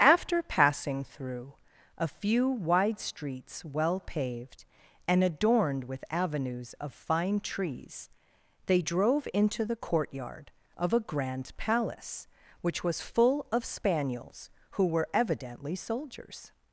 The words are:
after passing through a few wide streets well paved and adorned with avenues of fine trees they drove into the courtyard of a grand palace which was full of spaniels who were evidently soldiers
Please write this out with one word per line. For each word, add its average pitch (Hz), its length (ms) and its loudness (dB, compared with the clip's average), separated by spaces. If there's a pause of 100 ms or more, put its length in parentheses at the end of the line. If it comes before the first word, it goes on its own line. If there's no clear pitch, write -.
after 339 400 6
passing 143 640 2
through 127 500 -8 (420)
a 165 120 -2
few 233 420 2
wide 202 500 2
streets - 640 -8
well 160 360 0
paved 127 680 -6 (420)
and 180 160 6
adorned 175 600 2
with 131 260 -8
avenues 139 720 -2
of 139 100 -6
fine 180 480 -2
trees - 720 -6 (560)
they 180 160 4
drove 202 540 0
into 208 320 2
the 226 100 -2
courtyard 135 760 -4 (240)
of 175 160 0
a 233 80 4
grand 131 560 -2
palace - 720 -2 (320)
which 175 240 -2
was 170 160 0
full 262 500 2
of 240 140 0
spaniels 143 840 -2 (200)
who 185 160 2
were 160 260 0
evidently 147 640 -2
soldiers - 760 -8 (200)